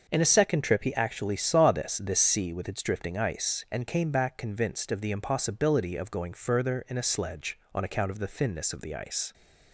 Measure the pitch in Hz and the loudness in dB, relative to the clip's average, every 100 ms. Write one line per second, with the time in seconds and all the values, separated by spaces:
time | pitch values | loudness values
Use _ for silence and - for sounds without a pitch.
0 | _ 160 165 - 196 156 - 107 131 - | _ 2 6 6 6 2 4 2 4 0
1 | 113 - 101 101 - 165 156 85 - - | -2 0 -2 -2 2 6 8 6 -4 -4
2 | 98 92 - 107 87 85 90 95 - 98 | 0 2 2 2 -2 -4 -6 -4 -2 -2
3 | 87 92 107 - - - - 120 123 170 | -2 -2 -2 -2 -4 -4 -6 -6 -2 -2
4 | 165 135 127 - 117 101 110 - - 101 | 0 0 -2 -4 -8 -2 -2 -2 -4 -4
5 | 107 98 - 135 - 104 151 147 90 87 | -2 -4 -2 -2 -2 0 2 4 2 -4
6 | 92 95 87 - - 120 127 127 - 123 | -4 -4 -6 -6 0 0 2 -4 -4 -4
7 | - - 90 85 - - _ - 95 - | -2 -2 -4 -4 -8 -10 _ -4 -2 0
8 | 98 104 98 - 135 80 - 71 76 69 | -2 -2 -6 -2 -2 -2 -6 -6 -8 -8
9 | 50 - - _ _ _ _ | -6 -6 -8 _ _ _ _